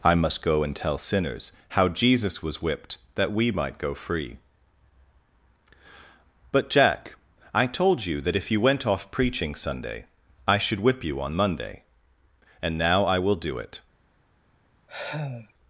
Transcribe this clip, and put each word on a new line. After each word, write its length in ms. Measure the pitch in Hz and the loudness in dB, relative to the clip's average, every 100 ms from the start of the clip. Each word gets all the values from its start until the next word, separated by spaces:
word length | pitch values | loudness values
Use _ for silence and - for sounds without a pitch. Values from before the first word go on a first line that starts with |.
I 120 | 87 | 4
must 260 | 85 80 - | 4 2 0
go 220 | 85 78 | 0 0
and 120 | 73 | 0
tell 220 | 71 80 69 | -4 -4 -2
sinners 560 | - 101 80 58 - - _ | 0 -2 -2 -6 -10 -12 _
how 200 | - 92 | 2 2
Jesus 520 | 85 123 127 101 - | 2 2 2 0 -4
was 200 | 80 76 | -6 -4
whipped 360 | 82 71 - - _ - | -4 -4 -8 -16 _ -4
that 180 | 95 | -2
we 180 | 104 117 | 0 0
might 260 | 92 69 57 | 0 -4 -4
go 160 | 71 | -6
free." 440 | 73 - 82 65 57 _ _ _ _ _ _ _ _ _ _ _ _ _ _ - - - _ _ _ - | -6 -4 -4 -4 -12 _ _ _ _ _ _ _ _ _ _ _ _ _ _ -20 -20 -20 _ _ _ 0
"But, 180 | 139 - | 0 4
Jack, 460 | 143 120 - - - _ _ - | 4 6 4 -10 -20 _ _ -4
I 140 | 107 127 | 0 0
told 400 | - 185 160 98 | 2 2 2 0
you 140 | 73 | -2
that 160 | 73 95 | 0 -2
if 120 | - | 0
you 120 | 107 | 2
went 260 | 120 139 113 | 4 2 0
off 240 | 95 - | -2 -2
preaching 460 | - 127 - 80 71 | -2 0 0 -6 -4
Sunday, 480 | - 65 58 55 - _ _ _ - | -6 -6 -8 -10 -14 _ _ _ 0
I 120 | 104 | 0
should 200 | - 104 | 2 2
whip 240 | 113 127 | 2 2
you 180 | 82 69 | -4 -4
on 140 | 69 | -4
Monday, 480 | 82 101 78 53 - _ _ _ _ _ _ _ _ | 0 0 0 -8 -12 _ _ _ _ _ _ _ _
and 160 | 82 80 | -4 0
now 280 | 82 92 95 | 4 4 4
I 120 | 92 | 2
will 160 | 92 | 2
do 240 | 95 82 62 | 0 -2 -6
it." 220 | 52 - _ _ _ _ _ _ _ _ _ _ _ - - 151 143 120 110 _ | -10 -16 _ _ _ _ _ _ _ _ _ _ _ -12 -8 -6 -8 -8 -14 _